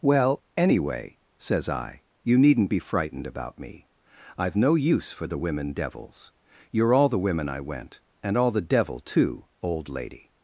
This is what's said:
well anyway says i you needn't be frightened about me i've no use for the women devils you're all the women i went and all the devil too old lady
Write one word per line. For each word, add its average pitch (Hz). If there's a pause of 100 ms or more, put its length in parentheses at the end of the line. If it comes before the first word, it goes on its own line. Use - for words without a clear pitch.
well 139 (160)
anyway 71 (180)
says -
i 62 (220)
you 120
needn't 127
be 98
frightened 78
about 62
me 67 (500)
i've 92
no 127
use 143
for -
the 80
women 73
devils 62 (400)
you're 113
all 139
the 117
women 85
i 69
went 69 (240)
and 104
all 123
the 104
devil 85
too 71 (160)
old 82
lady 64 (120)